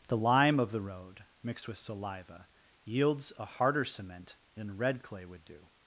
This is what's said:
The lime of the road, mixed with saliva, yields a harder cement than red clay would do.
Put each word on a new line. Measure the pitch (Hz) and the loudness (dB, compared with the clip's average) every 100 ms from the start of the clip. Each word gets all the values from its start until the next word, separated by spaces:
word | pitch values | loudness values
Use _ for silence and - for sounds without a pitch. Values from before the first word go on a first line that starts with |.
| - | 0
The | |
lime | 117 113 131 147 147 | 2 6 8 8 6
of | 113 | 2
the | 110 | 0
road, | 98 92 92 92 - _ | -6 -8 -14 -18 -20 _
mixed | 120 113 - | -8 -8 -8
with | 104 | -10
saliva, | - 101 101 95 87 85 98 _ _ _ | -8 -8 -6 -8 -12 -18 -20 _ _ _
yields | - 120 143 147 139 - | -4 2 4 2 -6 -10
a | |
harder | 104 - 127 147 | -12 2 2 4
cement | 131 - 95 90 90 - _ | -2 -6 -12 -14 -16 -20 _
than | 107 104 98 | -10 -8 0
red | 127 131 | 0 0
clay | - 98 | -8 -14
would | 90 87 | -12 -16
do. | 80 78 85 _ | -18 -20 -20 _